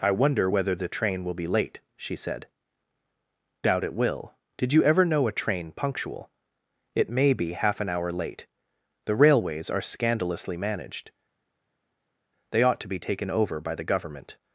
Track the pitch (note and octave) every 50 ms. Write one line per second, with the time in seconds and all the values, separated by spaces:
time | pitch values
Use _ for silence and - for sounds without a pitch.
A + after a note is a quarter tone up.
0 | - G2+ G2 G2+ C3 D3 C#3 A2 F#2+ F#2+ G2+ G2 F2+ F#2+ F#2 F2 F#2 F2 - -
1 | A2+ G#2 F#2+ F#2 F2+ F2+ F2 F2 E2+ E2 F#2+ A2 F2+ C2+ - - _ _ _ _
2 | - - F#2+ - - F2 C#2 B1 - _ _ _ _ _ _ _ _ _ _ _
3 | _ _ _ _ _ _ _ _ _ _ _ _ - A2+ F#2 F2+ F#2 E2 E2 G#2+
4 | B2 A2+ D2+ C2 - - _ _ _ _ _ - B2+ B2+ C#3 D#3 D3 C#3+ D#3+ F#3
5 | F#3 E3+ D#3+ D3 C3 A2 - - - - G2 F2+ E2+ D#2+ - - - C#3 C3+ -
6 | - D#2+ A#1 - - _ _ _ _ _ _ _ _ _ _ _ _ _ _ -
7 | A2 - A#2+ B2+ C#3 C#3+ C3 G2 F2 E2 - - - G#2 G#2 - G#2+ F#2+ F2 F2
8 | F2 F2 E2+ F2+ E2+ D2 - - - _ _ _ _ _ _ _ _ _ _ _
9 | _ - G#2+ A2+ C#3+ D#3 D3 A#2+ F#2+ E2+ D2+ D#2 E2 - - G2 - - - -
10 | A#2 A#2 A#2 A2 F#2+ F2 F2 E2 - - F2 E2+ F#2+ G#2+ G#2 F2+ C2+ - - -
11 | - - _ _ _ _ _ _ _ _ _ _ _ _ _ _ _ _ _ _
12 | _ _ _ _ _ _ _ _ _ _ - A2+ B2 B2+ - - - F#2 G2 F2+
13 | - - G2+ - G2+ F#2+ E2 G#2 A2 F#2 E2 D#2 D#2+ D#2+ E2 D#2 E2 D#2+ G2+ F#2
14 | - D#2+ D2 C#2 - - - _ _ _